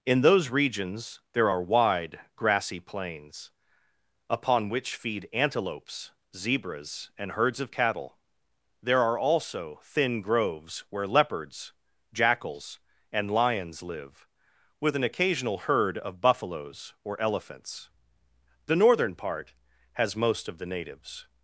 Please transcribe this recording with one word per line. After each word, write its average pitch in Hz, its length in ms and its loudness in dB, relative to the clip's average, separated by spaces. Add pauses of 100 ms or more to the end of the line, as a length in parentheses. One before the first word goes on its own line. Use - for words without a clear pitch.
In 127 180 6
those 165 280 8
regions 113 680 -2 (140)
there 113 160 6
are 92 140 2
wide, 92 580 2 (160)
grassy 101 440 0
plains, 85 680 -10 (800)
upon 117 400 0
which 123 260 -6
feed 104 380 -8
antelopes, 110 800 -4 (220)
zebras, 92 840 -6
and 98 140 -6
herds 120 280 0
of 127 100 -6
cattle; 101 480 -2 (640)
there 127 200 4
are 117 160 2
also 104 680 -2
thin 123 380 0
groves 90 680 -2
where 101 180 -6
leopards, 95 680 0 (400)
jackals, 113 680 -2 (320)
and 101 180 -2
lions 104 520 0
live 78 440 -12 (540)
with 147 160 0
an 135 80 0
occasional 127 640 -2
herd 107 300 2
of 92 240 -10
buffaloes 85 720 0 (100)
or 101 160 -8
elephants. - 680 -4 (800)
The 160 80 4
northern 170 400 4
part 82 380 -6 (400)
has 107 220 0
most 113 320 0
of 87 120 -12
the 90 60 -6
natives. 82 600 -10 (180)